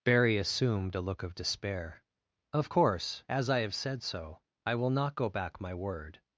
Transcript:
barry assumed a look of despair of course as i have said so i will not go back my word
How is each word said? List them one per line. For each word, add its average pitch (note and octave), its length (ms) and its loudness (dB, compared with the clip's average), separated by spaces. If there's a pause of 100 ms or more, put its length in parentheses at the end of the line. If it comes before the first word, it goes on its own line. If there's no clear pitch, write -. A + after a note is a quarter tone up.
barry A#2+ 340 6
assumed G2 580 0
a F#2 60 0
look F2+ 200 -4
of F2+ 140 -8
despair F#2 680 -6 (480)
of D3 200 -2
course A#2+ 600 2
as B2+ 200 0
i C3 100 4
have G#2+ 160 -2
said C3 260 -6
so D#2+ 380 -10 (260)
i A#2 120 0
will B2 140 2
not C#3 260 0
go A#2+ 120 0
back F#2 300 -4
my F#2 160 -6
word F2 460 -6 (160)